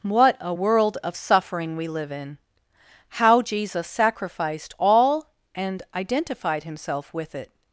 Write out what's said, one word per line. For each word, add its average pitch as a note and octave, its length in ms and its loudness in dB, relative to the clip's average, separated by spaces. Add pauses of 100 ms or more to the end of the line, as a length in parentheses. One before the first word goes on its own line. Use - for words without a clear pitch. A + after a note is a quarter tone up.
What A3+ 400 4
a F3 120 -6
world G#3+ 520 2
of F3 140 -6
suffering E3+ 580 0
we D#3+ 140 -6
live D#3 220 -6
in! C#3+ 260 -10 (760)
How A#3 280 4
Jesus G#3 460 -4
sacrificed F3 920 -2
all B3 480 4 (280)
and F#3+ 280 -6 (120)
identified F#3+ 680 -4
Himself D3+ 500 -8
with D#3+ 220 -8
it C3+ 160 -10 (220)